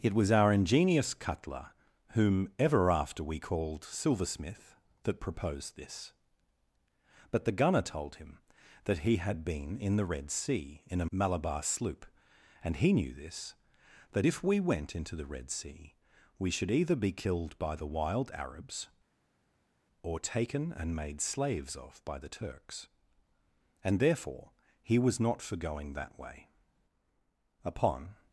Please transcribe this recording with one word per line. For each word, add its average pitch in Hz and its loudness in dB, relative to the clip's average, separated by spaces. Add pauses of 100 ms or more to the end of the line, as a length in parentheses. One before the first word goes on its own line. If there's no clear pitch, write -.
It 104 2
was 104 6
our 104 8
ingenious 127 6
cutler, - -8 (400)
whom 98 4
ever 123 6
after 80 0
we 78 -4
called 80 -4
silversmith, - -2 (280)
that - -2
proposed - -6
this; - -16 (1160)
but - -2
the 113 2
gunner 139 4
told 73 -8
him, 76 -18 (460)
that 87 0
he 113 6
had 85 -4
been 78 -4
in 101 2
the 104 2
Red 73 -4
Sea 78 -4
in 90 0
a 82 0
Malabar 85 0
sloop, - -4 (560)
and 85 -2
he 190 4
knew 78 2
this, - -12 (600)
that 104 2
if - 2
we 202 4
went 87 -2
into 80 -4
the 73 -6
Red 65 -10
Sea, 76 -10 (420)
we 92 0
should 92 0
either 160 2
be 104 -2
killed 87 -2
by 78 -2
the 76 -6
wild 80 0
Arabs, 71 -10 (1120)
or 82 -6
taken 143 -4
and 80 -4
made 76 -6
slaves 104 -4
of 62 -18
by 73 -8
the - -12
Turks; - -12 (960)
and 95 2
therefore 135 0 (300)
he 113 4
was 123 4
not 117 0
for - -8
going 76 -6
that 71 -8
way. - -14 (1120)
Upon 82 -2 (160)